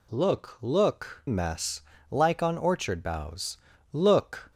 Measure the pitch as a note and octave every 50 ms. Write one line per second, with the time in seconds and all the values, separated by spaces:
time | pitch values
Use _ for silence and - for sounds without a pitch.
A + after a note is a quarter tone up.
0 | _ _ A2+ A#2+ E3+ G3 C#3+ - - - - _ - A2+ C#3+ F#3+ G#3 - - _
1 | - - - - _ C#3+ A2+ F#2 F2 E2 E2 - - - - - - - - -
2 | _ _ A2+ C3 D#3 E3 E3+ - E3+ E3 E3+ - - F3 F#3 - - - F#2 E2+
3 | E2+ F2 E2 D#2 D2 D2+ E2+ F#2 - - - _ _ - - _ _ _ - D3
4 | F3+ G#3 G3 C#3 - _ - - - - _